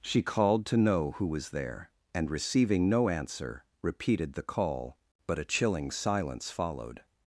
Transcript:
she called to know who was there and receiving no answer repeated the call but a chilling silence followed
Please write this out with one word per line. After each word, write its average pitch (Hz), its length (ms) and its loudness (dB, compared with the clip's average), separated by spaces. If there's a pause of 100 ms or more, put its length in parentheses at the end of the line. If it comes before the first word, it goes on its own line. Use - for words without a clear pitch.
she - 200 2
called 107 420 2
to 117 160 4
know 90 300 4
who 98 160 -2
was 78 240 -4
there 62 400 -6 (200)
and 80 200 -2
receiving 95 580 2
no 117 180 4
answer 67 580 -4 (180)
repeated 82 500 0
the 82 100 -8
call 67 540 -4 (300)
but 85 100 0
a 76 80 -6
chilling 80 460 0
silence 82 580 -2
followed 64 560 -6 (240)